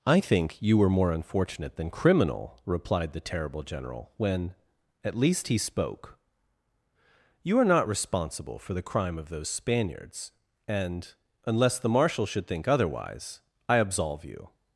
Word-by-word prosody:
"I 155 Hz, +7 st, +7 dB
think 85 Hz, -, +1 dB
you 110 Hz, 0 st, +5 dB
were 100 Hz, -3 st, +6 dB
more 95 Hz, -2 st, +3 dB
unfortunate 85 Hz, +4 st, -4 dB
than 80 Hz, 0 st, -6 dB
criminal," -, -, +3 dB
replied 85 Hz, -2 st, -2 dB
the 80 Hz, -, -8 dB
terrible 75 Hz, -3 st, -6 dB
general, 65 Hz, -3 st, -10 dB
when 95 Hz, -4 st, -2 dB, 0.5 s
at -, -, -5 dB
least 160 Hz, +8 st, +2 dB
he 115 Hz, -4 st, +2 dB
spoke. -, -, -4 dB, 1.2 s
"You 210 Hz, +10 st, +2 dB
are 260 Hz, -, +7 dB
not 170 Hz, -, +5 dB
responsible 105 Hz, -1 st, -3 dB
for 95 Hz, -, -8 dB
the 90 Hz, -, -4 dB
crime 90 Hz, -7 st, -2 dB
of 80 Hz, 0 st, -11 dB
those 80 Hz, 0 st, -6 dB
Spaniards; 120 Hz, -7 st, -3 dB, 0.4 s
and, 90 Hz, -4 st, -4 dB, 0.3 s
unless 125 Hz, +2 st, +3 dB
the 120 Hz, -, -1 dB
marshal 125 Hz, -, +3 dB
should 100 Hz, -3 st, -4 dB
think 85 Hz, -4 st, -5 dB
otherwise, -, -, -1 dB, 0.3 s
I 120 Hz, -, +6 dB
absolve 95 Hz, -8 st, -1 dB
you." -, -, -15 dB
95 Hz, 150 wpm, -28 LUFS, 85-115 Hz, 1.2 s, I